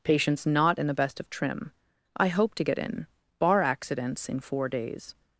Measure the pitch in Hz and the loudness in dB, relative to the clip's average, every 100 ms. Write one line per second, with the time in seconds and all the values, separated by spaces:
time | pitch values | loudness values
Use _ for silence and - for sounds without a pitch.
0 | - 151 - 147 156 147 165 175 147 139 | 2 2 2 2 2 4 4 4 -2 0
1 | 139 - - - 139 - - _ _ _ | -2 -2 -12 -4 -4 -4 -10 _ _ _
2 | _ - 185 175 220 - - - - - | _ 0 0 2 0 0 -2 -2 -4 -6
3 | 160 _ _ _ 170 202 147 139 - 127 | -10 _ _ _ 2 4 2 -2 -4 -4
4 | 123 - - 131 - 139 131 127 117 - | -4 -6 -6 -8 -4 -4 -2 -4 -6 -10
5 | - - _ | -14 -20 _